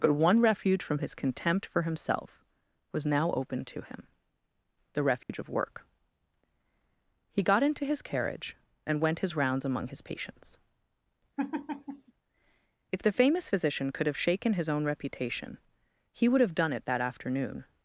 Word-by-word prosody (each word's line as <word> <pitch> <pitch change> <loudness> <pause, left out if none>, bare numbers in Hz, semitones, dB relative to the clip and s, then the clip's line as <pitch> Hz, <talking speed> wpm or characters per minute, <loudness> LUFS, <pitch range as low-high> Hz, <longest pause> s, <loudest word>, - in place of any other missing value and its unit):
But 150 - +5
one 175 +9 +6
refuge 195 -5 +4
from 150 - -1
his - - -5
contempt 170 +8 0
for - - 0
himself 160 -1 -3 0.5
was 155 - -3
now 150 +3 +3
open 130 0 -3
to - - -9
him - - -15 0.9
the 145 - 0
refuge 130 -3 0
of - - -7
work. - - -4 1.5
He 200 - +1
got 200 +7 +5
into 290 0 +1
his 295 0 -1
carriage - - -4 0.3
and 155 -1 +1
went 160 +1 +2
his 175 -4 -2
rounds 135 -2 +2
among 130 -2 -2
his - - -10
patients. - - -10 2.3
If - - -3
the 215 - +4
famous 280 - +4
physician 145 -7 0
could 155 - -2
have 145 - +1
shaken 200 +6 +2
his 165 -3 -2
own 150 0 +1
reputation, 140 -4 -4 0.5
he 235 - +2
would 260 +2 +6
have 205 -10 +4
done 160 -3 +2
it - - -5
that 125 -1 +1
afternoon. 130 +1 -3
160 Hz, 155 wpm, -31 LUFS, 140-195 Hz, 2.3 s, one